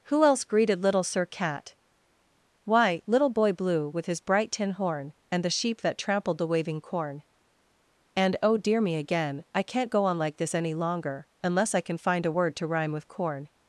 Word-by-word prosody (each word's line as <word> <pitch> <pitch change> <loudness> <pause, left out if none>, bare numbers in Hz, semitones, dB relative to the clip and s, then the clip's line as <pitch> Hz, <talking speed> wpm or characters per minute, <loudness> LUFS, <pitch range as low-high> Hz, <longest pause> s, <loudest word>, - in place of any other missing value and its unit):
Who 295 +2 +3
else 275 -4 +6
greeted 215 -3 +3
Little 195 -1 +3
Sir 180 0 0
Cat? 170 -5 -5 0.9
Why, 215 -6 +4
Little 255 +6 +4
Boy 215 -4 +3
Blue 175 -5 -1
with 165 +2 -5
his 175 -2 -3
bright 200 +3 +2
tin 205 -3 -1
horn, 160 -7 -4 0.2
and 180 0 0
the 180 - 0
Sheep 230 +6 0
that - - -1
Trampled 200 -4 -1
the 170 - -1
Waving 160 -1 -1
Corn, 150 -4 -6 0.9
and, 190 0 +3
oh, 220 +2 +5
dear 215 +2 +2
me 180 -6 +1
again, 150 -1 -2
I 195 - +2
can't 250 +4 -2
go 210 -4 +2
on 185 -3 +2
like 155 -1 -2
this 165 0 -2
any 165 -2 -1
longer, 165 -4 -4
unless 190 +4 +1
I 185 - +3
can 170 0 -5
find 175 0 0
a 165 - +2
word 170 -2 0
to 165 - -3
rhyme 160 -1 -1
with 150 0 -7
corn. 150 -5 -5
175 Hz, 200 wpm, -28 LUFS, 160-205 Hz, 0.9 s, else